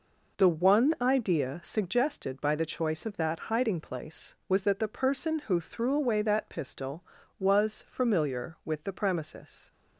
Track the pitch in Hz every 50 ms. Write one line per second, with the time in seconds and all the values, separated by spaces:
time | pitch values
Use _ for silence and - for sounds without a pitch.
0 | _ _ _ _ _ _ _ - 190 180 165 156 175 190 196 220 247 294 320 -
1 | 247 254 269 262 214 - 175 151 131 127 139 170 - - - 214 196 175 - 240
2 | 240 302 - - - 131 131 - - 147 151 147 160 - - - 165 156 160 -
3 | - 220 - - 160 160 165 - - - 220 240 254 233 185 160 - - 131 127
4 | - 151 - - - - - _ _ _ 185 - - 208 196 - 220 214 - -
5 | - 262 277 - - 320 320 302 - - 185 170 - - - - 233 254 285 294
6 | 285 247 214 214 208 214 208 220 - _ - - 139 - - - 131 135 143 180
7 | _ - - - - _ _ _ 190 190 196 208 214 214 - - - _ - -
8 | 254 240 214 170 151 143 127 123 123 160 160 _ _ 160 156 151 _ 202 190 -
9 | 214 196 180 165 147 - - - - - - - - - _ _ _ _ _